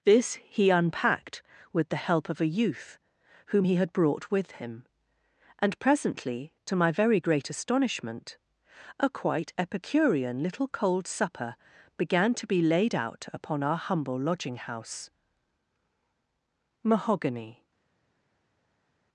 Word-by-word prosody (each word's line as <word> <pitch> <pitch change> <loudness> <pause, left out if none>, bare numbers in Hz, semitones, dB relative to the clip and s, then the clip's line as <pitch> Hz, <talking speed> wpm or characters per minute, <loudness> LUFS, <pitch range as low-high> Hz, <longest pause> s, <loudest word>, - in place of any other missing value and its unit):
This 220 +3 +6
he 195 -3 +4
unpacked 170 -2 +2 0.3
with 160 -2 +1
the 175 - -2
help 165 -4 +1
of 165 -1 -5
a 160 - +3
youth 215 +9 -2 0.5
whom 200 -3 +3
he 185 0 +3
had 185 -1 +1
brought 165 +1 +1
with 195 -3 -1
him, 120 0 -12 0.7
and 205 -1 +1
presently, 150 - 0
to 190 - -1
my 170 -1 +4
very 210 +4 +4
great 155 -4 0
astonishment, 180 - -2 0.6
a 275 - +4
quite 165 - -3
epicurean 180 - +1
little 215 - -2
cold 185 -6 0
supper 125 - -4 0.4
began 180 +5 +3
to 230 - -7
be 190 -4 +2
laid 175 +7 +3
out - - -4
upon 155 -3 -5
our 150 +4 +1
humble 150 -7 -3
lodging 145 -3 -2
house 115 -1 -9 1.7
mahogany. 155 - -1
175 Hz, 120 wpm, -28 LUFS, 145-205 Hz, 1.7 s, This